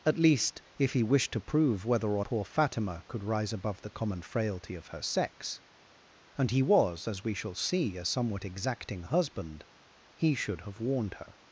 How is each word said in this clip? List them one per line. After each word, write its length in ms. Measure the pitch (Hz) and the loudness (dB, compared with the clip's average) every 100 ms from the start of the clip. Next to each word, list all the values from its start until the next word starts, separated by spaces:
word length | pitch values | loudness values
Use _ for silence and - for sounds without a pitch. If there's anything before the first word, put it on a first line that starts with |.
At 120 | 156 147 | 0 6
least, 460 | 165 139 - - - - | 6 6 0 -6 -20 -2
if 160 | 139 | 0
he 100 | 127 | 2
wished 280 | 110 131 - | 4 4 2
to 60 | 110 | -4
prove 460 | - 151 151 101 | 0 2 4 2
whether 320 | 104 117 107 101 | 2 2 2 0
or 80 | |
poor 220 | 101 113 98 | 0 -2 0
Fatima 580 | - 151 - 101 85 - | 2 2 2 -2 -4 -8
could 160 | 113 | -6
rise 280 | 101 110 107 | -2 0 0
above 300 | 104 107 98 | -2 -4 -6
the 80 | 107 | -10
common 320 | - 110 90 | -4 -4 -4
frailty 540 | - 120 110 92 - 87 | -2 -2 -2 -4 -8 -10
of 120 | - | -8
her 140 | 80 | -8
sex 600 | - 196 143 - - - - - - - - - - - | -2 -2 -2 -4 -10 -10 -16 -20 -20 -20 -20 -20 -14 -2
and 120 | 123 | 2
he 100 | 127 | 2
was, 460 | 135 196 98 85 - | 6 6 4 0 -6
as 160 | 95 | -4
we 100 | 113 | -4
shall 220 | 101 104 90 | -4 -6 -6
see, 420 | - 185 123 90 | -2 0 -2 -2
a 80 | 87 | -4
somewhat 400 | 131 123 98 98 | -2 -2 -2 -6
exacting 560 | 92 113 120 - 95 | -4 -4 -4 -8 -8
husband 600 | 85 170 156 - 82 78 - - - - - | 0 0 0 -4 -8 -10 -16 -20 -20 -20 -20
he 220 | - 160 135 | -2 0 0
should 260 | - 87 | -2 -6
have 180 | 104 101 | -8 -4
warned 360 | 117 135 104 - | -2 0 -2 -6
her. 220 | - - - | -16 -18 -20